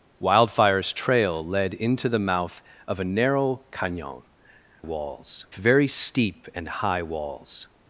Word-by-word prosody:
Wildfire's 100 Hz, -4 st, +4 dB
trail 105 Hz, -11 st, +1 dB
led 95 Hz, +2 st, -1 dB
into 125 Hz, +4 st, -1 dB
the 115 Hz, -3 st, 0 dB
mouth 90 Hz, -3 st, -2 dB, 0.3 s
of 100 Hz, -, -5 dB
a -, -, -2 dB
narrow 130 Hz, +6 st, 0 dB
cañon 85 Hz, -9 st, -7 dB, 0.6 s
walls 80 Hz, -2 st, -7 dB
very 125 Hz, +8 st, +5 dB
steep 130 Hz, -6 st, +1 dB
and -, -, -8 dB
high 90 Hz, -1 st, -2 dB
walls. 80 Hz, -3 st, -6 dB
100 Hz, 120 wpm, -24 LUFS, 90-125 Hz, 0.6 s, very